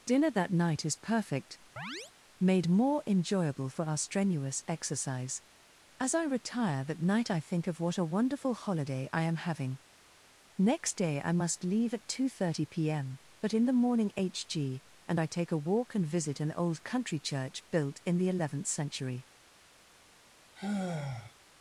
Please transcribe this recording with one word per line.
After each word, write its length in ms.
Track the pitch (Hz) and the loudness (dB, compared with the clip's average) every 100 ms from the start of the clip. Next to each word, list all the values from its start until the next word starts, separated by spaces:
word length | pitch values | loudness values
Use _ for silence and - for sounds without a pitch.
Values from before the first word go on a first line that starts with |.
Dinner 260 | - 262 311 | 4 4 4
that 200 | 208 175 | 2 2
night 320 | 170 170 151 | 4 4 2
is 120 | 156 | -2
perfect, 640 | - - 226 - 135 - - - - 180 311 523 - - - | -4 0 0 0 -4 -4 -20 -18 -12 -10 -10 -12 -18 -20 0
made 300 | 185 185 165 | 4 4 4
more 340 | 185 262 294 - | 4 4 2 2
enjoyable 640 | 190 160 196 160 135 135 | 2 2 2 2 0 -4
for 160 | - 156 | -4 -2
our 100 | 151 | -2
strenuous 640 | - 202 196 160 135 - - | -2 0 2 0 -2 -6 -6
exercise. 720 | 165 - 139 - 131 127 - - - - - - - | -6 -4 -4 -2 -4 -6 -8 -12 -20 -20 -20 -20 -4
As 160 | 262 | 0
I 100 | 330 | 0
retire 600 | 320 254 - 240 214 135 | 0 -2 -2 -2 0 0
that 160 | 139 156 | -2 0
night 300 | 175 214 233 | 2 2 2
I 100 | 175 | -2
think 260 | - 175 175 | 0 -2 -2
of 140 | 160 | -2
what 160 | 170 175 | -2 0
a 80 | |
wonderful 480 | 165 185 254 285 262 | 0 2 0 0 -2
holiday 560 | 240 - 170 139 131 135 | -2 -2 -2 -2 -4 -2
I 120 | 165 | 0
am 140 | 165 165 | 0 0
having. 420 | 175 151 131 135 - - - - - - - - | -2 -4 -4 -6 -12 -20 -20 -20 -20 -20 -12 2
Next 400 | 196 320 - - | 4 4 -2 0
day 240 | 175 139 | 0 0
I 80 | 170 | 0
must 320 | 175 170 - | 2 0 -2
leave 300 | 180 208 233 | 0 0 0
at 120 | 233 - | -2 -6
two 220 | - 262 | -2 -2
thirty 380 | - 180 156 151 | 0 -2 0 -2
P 240 | - 156 | 0 0
M, 300 | 156 135 131 - - | 0 -4 -8 -16 -6
but 140 | 214 | 0
in 100 | 220 | 2
the 80 | 240 | 4
morning 400 | 254 247 240 202 - | 4 4 4 2 0
H 280 | 185 - - | -2 -4 -6
G 340 | 160 139 131 - - - | -2 -2 -4 -10 -16 -2
and 100 | 170 | 0
I 120 | 160 | 0
take 240 | 175 175 | -2 -2
a 60 | 160 | -2
walk 360 | 151 214 247 | 0 0 0
and 120 | 214 160 | 0 0
visit 340 | 170 147 135 | 0 -2 -2
an 120 | 151 | -4
old 300 | - 175 160 | 0 -2 -2
country 380 | - 254 233 156 | -4 -4 -2 -4
church 440 | - 139 131 - - | -4 -4 -4 -8 -2
built 320 | 170 143 - | 0 0 -4
in 140 | - 175 | -2 2
the 100 | 185 | 2
eleventh 380 | 185 151 139 - | 2 0 -2 -4
century. 640 | - 143 - 131 127 - - - - - - - - - - - - - - 196 202 185 165 139 120 107 - - - | -4 -4 -4 -6 -6 -10 -20 -20 -20 -20 -20 -20 -20 -20 -20 -20 -20 -20 -10 -4 -2 -2 -2 -4 -8 -12 -20 -20 -20